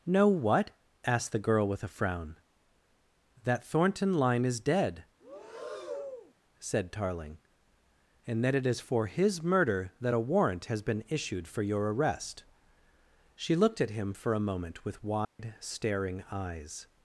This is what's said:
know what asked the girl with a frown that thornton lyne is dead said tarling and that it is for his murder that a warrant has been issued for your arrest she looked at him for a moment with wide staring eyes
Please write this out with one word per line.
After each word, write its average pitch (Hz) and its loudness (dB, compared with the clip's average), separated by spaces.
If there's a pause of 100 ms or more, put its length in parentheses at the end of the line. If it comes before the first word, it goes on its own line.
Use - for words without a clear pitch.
know 190 6
what 160 4 (340)
asked 123 2
the 107 -2
girl 110 6
with 98 -2
a 104 -8
frown 87 -4 (1040)
that 123 0
thornton 190 2
lyne 123 4
is 123 0
dead 120 0 (1500)
said 95 -4
tarling 85 -6 (880)
and 117 -2
that 131 2
it 131 0
is 120 0
for 113 0
his 175 0
murder 135 2
that 120 0
a 117 2
warrant 120 0
has 107 -4
been 110 -2
issued 98 -6
for - -4
your 104 0
arrest 123 -4 (920)
she - -2
looked 220 2
at 117 0
him 101 -4
for 117 -2
a 104 0
moment 90 -6
with - -8
wide 107 -6
staring 98 -4
eyes 85 -8 (180)